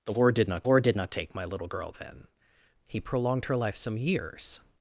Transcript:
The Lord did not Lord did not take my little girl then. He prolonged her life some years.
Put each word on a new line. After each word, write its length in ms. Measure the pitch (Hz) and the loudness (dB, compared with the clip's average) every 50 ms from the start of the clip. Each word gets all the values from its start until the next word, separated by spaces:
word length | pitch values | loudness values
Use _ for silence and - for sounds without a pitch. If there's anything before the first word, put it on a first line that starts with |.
| _ | _
The 80 | - 101 | -2 2
Lord 220 | 117 123 123 117 | 4 4 4 6
did 120 | 120 107 | 4 2
not 180 | 95 90 85 - | 2 0 -2 2
Lord 200 | 123 131 131 123 | 4 4 6 6
did 120 | 123 113 | 4 2
not 160 | 101 92 - | 2 -2 -2
take 240 | - 85 80 - - | -4 -6 -6 -6 -8
my 100 | 95 90 | -8 -6
little 220 | 87 95 95 85 | -6 -6 -6 -6
girl 280 | 90 - 95 85 82 - - | -6 -6 -8 -8 -8 -10 -12
then. 280 | - - - - - _ _ _ _ _ _ _ _ _ _ _ _ | -14 -14 -14 -18 -20 _ _ _ _ _ _ _ _ _ _ _ _
He 160 | _ - 110 | _ -8 -8
prolonged 440 | - - - 127 120 123 131 131 - | -4 -2 -2 0 2 2 0 0 0
her 120 | - 135 | 0 0
life 180 | 123 117 107 101 | 0 0 -2 -2
some 220 | - - 120 110 | -2 -2 -2 -2
years. 640 | 110 127 165 190 - 82 - - - - - - - _ _ _ _ | -2 0 0 0 -2 -2 -6 -10 -6 -4 -4 -4 -6 _ _ _ _